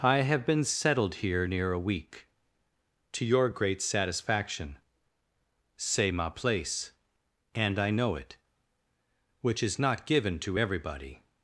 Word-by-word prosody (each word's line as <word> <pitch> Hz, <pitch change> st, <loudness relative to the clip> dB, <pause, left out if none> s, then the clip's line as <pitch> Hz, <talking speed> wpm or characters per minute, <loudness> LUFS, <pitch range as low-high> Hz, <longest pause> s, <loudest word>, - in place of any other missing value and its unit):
I 130 Hz, +2 st, +6 dB
have 135 Hz, -2 st, +1 dB
been 155 Hz, -1 st, +4 dB
settled 130 Hz, -, +2 dB
here 90 Hz, -3 st, 0 dB
near 95 Hz, 0 st, -1 dB
a 90 Hz, -, -1 dB
week, 90 Hz, -3 st, -5 dB, 0.8 s
to -, -, -2 dB
your 130 Hz, +2 st, +5 dB
great 95 Hz, -4 st, -1 dB
satisfaction; 95 Hz, -5 st, -1 dB, 1.0 s
'c'est 95 Hz, -, +2 dB
ma 85 Hz, -2 st, -2 dB
place', -, -, -2 dB, 0.6 s
and 105 Hz, -2 st, +1 dB
I 100 Hz, 0 st, +2 dB
know 110 Hz, -3 st, +1 dB
it, 70 Hz, -, -13 dB, 1.0 s
which 120 Hz, 0 st, 0 dB
is 100 Hz, -1 st, -1 dB
not 135 Hz, -4 st, +1 dB
given 105 Hz, -, +2 dB
to 100 Hz, +4 st, -2 dB
everybody. 80 Hz, -, -3 dB
100 Hz, 130 wpm, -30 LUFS, 90-120 Hz, 1.0 s, I